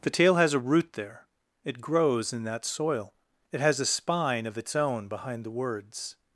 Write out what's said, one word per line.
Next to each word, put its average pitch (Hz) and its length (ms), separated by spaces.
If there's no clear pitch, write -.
The - 80
tale 180 260
has 165 180
a 139 60
root 147 340
there; - 340
it 123 180
grows 143 520
in 117 100
that 113 220
soil; 143 480
it 139 80
has 143 200
a 135 60
spine 139 600
of 110 120
its - 180
own 127 320
behind 117 360
the 110 80
words. 113 640